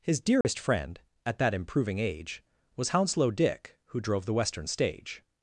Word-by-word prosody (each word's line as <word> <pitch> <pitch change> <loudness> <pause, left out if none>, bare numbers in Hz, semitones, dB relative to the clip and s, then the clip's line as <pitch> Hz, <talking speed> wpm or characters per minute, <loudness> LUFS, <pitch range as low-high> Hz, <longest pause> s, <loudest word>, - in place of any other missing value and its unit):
His 160 -4 +2
dearest 245 - +3
friend, - - -1 0.3
at - - -2
that - - +3
improving 95 - -1
age, 85 -8 -4 0.3
Was 125 +1 -1
Hounslow 170 -7 +3
Dick, 105 - 0
who 125 - -5
drove 105 -4 -1
the 110 +2 0
western 85 -8 -1
stage. 75 - -2
115 Hz, 165 wpm, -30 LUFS, 95-140 Hz, 0.3 s, dearest